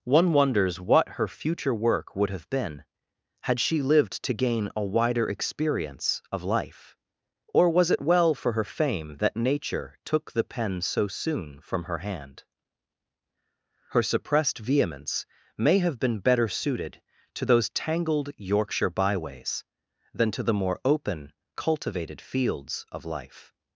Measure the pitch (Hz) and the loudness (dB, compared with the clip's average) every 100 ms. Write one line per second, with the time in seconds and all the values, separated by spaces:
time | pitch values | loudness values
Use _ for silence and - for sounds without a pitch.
0 | - 147 180 147 139 107 95 90 90 147 | 6 4 6 4 4 4 2 0 4 4
1 | - - 104 - 151 175 139 113 117 90 | 4 -4 -4 -2 -4 -2 -2 0 2 0
2 | - 95 98 95 - 135 95 76 - _ | -2 0 0 0 -4 -4 -4 -8 -16 _
3 | _ _ _ _ - 127 - 165 135 156 | _ _ _ _ -2 0 0 0 4 4
4 | 113 - - 110 127 117 104 - 101 107 | 4 -4 -4 0 0 0 -2 -2 0 2
5 | 120 117 113 104 - - 156 117 76 71 | 2 2 0 -2 -6 -2 -2 -2 -4 -6
6 | - - _ 95 90 110 78 - - _ | -8 -8 _ -6 0 0 -2 -14 -20 _
7 | _ _ _ _ _ - 175 165 165 - | _ _ _ _ _ 2 4 4 2 0
8 | 143 180 170 143 123 110 104 - 151 92 | 2 4 2 2 -2 -2 -4 -2 -2 -2
9 | 78 76 104 - 120 143 - 85 67 _ | -6 -2 0 0 0 -2 -2 -6 -6 _
10 | - 156 - 117 110 - 110 92 - - | -2 -2 0 -4 -2 -2 -2 -2 -2 -2
11 | 101 - 160 139 76 71 - 87 87 82 | -2 -4 -4 -4 -6 -14 -6 -4 -2 -6
12 | 95 87 69 65 _ _ _ _ _ _ | -4 -8 -10 -18 _ _ _ _ _ _
13 | _ _ _ _ _ _ _ _ _ 127 | _ _ _ _ _ _ _ _ _ 0
14 | 113 113 - 147 151 - 107 143 98 69 | 2 -2 0 0 0 -6 0 2 2 -2
15 | 73 - - _ _ - 120 190 175 123 | -8 -8 -10 _ _ -2 2 4 0 0
16 | 127 107 127 123 113 - 147 117 80 - | -2 2 4 4 2 0 -2 -2 -4 -10
17 | _ _ _ - 113 120 113 - - 165 | _ _ _ -6 4 4 2 -6 -4 -2
18 | 160 151 139 - 95 101 104 - 98 85 | 0 -2 -4 -8 0 0 0 -2 -2 0
19 | 95 98 78 64 - - _ _ _ _ | 0 0 -4 -8 -10 -10 _ _ _ _
20 | _ - 113 107 107 104 92 90 131 151 | _ -2 0 0 0 0 0 0 0 0
21 | - 82 73 _ _ - - 156 117 90 | 0 -6 -8 _ _ -6 -2 -2 -2 -4
22 | 78 76 - 131 123 76 69 - - 80 | -6 -10 -6 -2 -2 -2 -8 -12 -10 -10
23 | 80 76 64 - - _ _ | -6 -8 -8 -20 -20 _ _